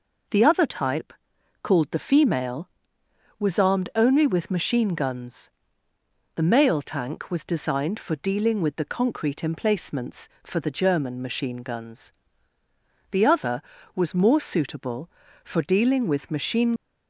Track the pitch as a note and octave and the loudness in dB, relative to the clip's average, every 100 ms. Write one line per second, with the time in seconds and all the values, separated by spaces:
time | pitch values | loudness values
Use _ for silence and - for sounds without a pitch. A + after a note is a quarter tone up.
0 | _ _ _ G3 B3 E4+ D#4+ - C3 D3 | _ _ _ 4 4 4 0 0 -2 -2
1 | - - _ _ _ _ - F3+ D#3 D#3+ | -6 -20 _ _ _ _ 2 2 2 -4
2 | - C#4+ C#4 C3+ B2+ B2+ F3+ _ _ _ | 2 4 4 2 -2 -6 -10 _ _ _
3 | _ _ _ _ G3+ F3 F#3+ F#3+ F3+ A3 | _ _ _ _ -2 2 4 2 0 2
4 | A#3+ C#4 D4 F3+ - F3+ - A#3+ A3 E3 | 4 4 4 2 0 -2 0 0 0 0
5 | C3+ B2 B2 - - _ _ _ _ _ | -2 -4 -10 -14 -18 _ _ _ _ _
6 | _ _ _ - D#3+ B3 C#4+ D#3 - D3 | _ _ _ -2 2 4 4 2 -2 -6
7 | B2+ D#3 - F3 - E3 - C#3 D3 G#3 | -6 -8 -6 -6 -4 -4 -2 -2 -2 -4
8 | - D#3 G3 G3 A3 G#3+ D#3 - D3+ - | -6 -4 -2 0 0 0 -2 -2 -8 -2
9 | B3+ - D3+ C3+ D#3+ E3 A3 G#3+ - C#3 | -2 0 -4 -2 -4 -2 0 -2 -2 -6
10 | B2 - - _ - E3+ C#3+ - F#3 F3 | -6 -8 -10 _ -8 -4 -4 0 2 2
11 | C3 B2 B2+ - C3 B2 B2 A#2 A2+ A2+ | -2 -6 -6 -4 -4 -6 -8 -8 -10 -16
12 | - _ _ _ _ _ _ _ _ _ | -18 _ _ _ _ _ _ _ _ _
13 | _ F#3+ A3+ D#4+ B2 B2 _ - - - | _ 2 2 2 0 -4 _ -20 -12 -4
14 | F3+ F3+ G3+ D4+ - F3+ C#3+ C#3+ C3 A#2+ | -2 2 4 2 0 -2 -2 -6 -8 -8
15 | E3+ _ _ _ - E3+ D3 F#3+ A#3+ C4+ | -12 _ _ _ -4 -4 0 2 2 2
16 | A3 C#3+ - D3+ - A#3 A#3+ A#3 _ _ | 0 -2 -2 -4 -2 0 0 -2 _ _